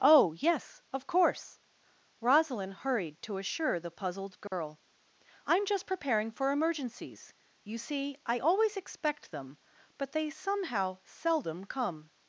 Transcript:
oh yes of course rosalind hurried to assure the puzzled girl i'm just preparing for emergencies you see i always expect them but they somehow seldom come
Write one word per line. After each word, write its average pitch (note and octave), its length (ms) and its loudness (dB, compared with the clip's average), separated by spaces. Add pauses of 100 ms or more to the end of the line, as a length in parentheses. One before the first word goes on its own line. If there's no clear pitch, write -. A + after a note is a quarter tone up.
oh B3+ 300 8
yes C#4 480 0 (100)
of C4 140 -4
course - 540 2 (600)
rosalind A#3 520 2
hurried F#3+ 480 -2
to G3+ 160 -6
assure G3 420 -2
the E3 120 -6
puzzled G3 500 -6
girl D#3+ 380 -6 (680)
i'm F#4+ 200 2
just G4+ 200 -2
preparing A3+ 460 -2
for C4+ 200 0
emergencies C#4 800 -2 (300)
you G#3+ 140 -6
see C#4 380 -4 (100)
i A#3+ 140 0
always G#4 380 2
expect - 520 -6
them C#3 280 -10 (400)
but C#4 140 -6
they D#4 180 -2
somehow B3+ 760 -4
seldom G3 600 -4
come E3 460 -6 (160)